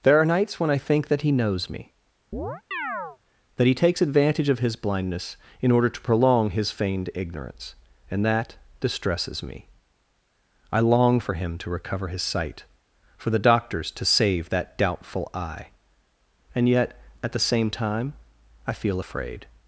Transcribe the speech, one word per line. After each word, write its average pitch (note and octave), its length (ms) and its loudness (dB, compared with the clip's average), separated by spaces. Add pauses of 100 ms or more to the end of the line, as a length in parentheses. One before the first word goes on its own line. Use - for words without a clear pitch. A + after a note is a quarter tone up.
There D3 160 6
are D#3 60 4
nights F3 340 0
when D#3+ 120 0
I C#3 80 2
think D3 300 0
that C#3+ 120 0
he D3+ 100 2
knows A2 380 0
me, - 240 -12 (1600)
that A#2+ 100 2
he B2+ 80 4
takes F3 260 2
advantage D3 480 2
of B2 120 2
his A#2 160 0
blindness F#2 600 -4 (240)
in B2+ 120 4
order A#2+ 160 4
to - 140 -6
prolong A#2 500 4
his G#2+ 180 -2
feigned F#2+ 460 -4
ignorance, E2+ 580 -8 (380)
and G2 140 0
that A2 320 0 (220)
distresses - 600 -4
me. - 280 -12 (1000)
I A2 100 2
long A#2+ 380 4
for G2 180 -2
him E2+ 240 -4
to - 100 -8
recover F2+ 400 -6
his F2+ 120 -6
sight, - 440 -6 (500)
for - 140 -4
the G#2+ 100 2
doctors A#2 520 2
to - 140 -8
save F#2 440 2
that - 280 -4
doubtful F#2 560 -2
eye E2 340 -10 (840)
and B2 140 2
yet B2 320 2 (240)
at A#2+ 80 -4
the A#2+ 80 -4
same A2+ 300 0
time, A2+ 440 -4 (540)
I G#2+ 60 -6
feel F#2+ 260 -2
afraid. B1+ 480 -8 (220)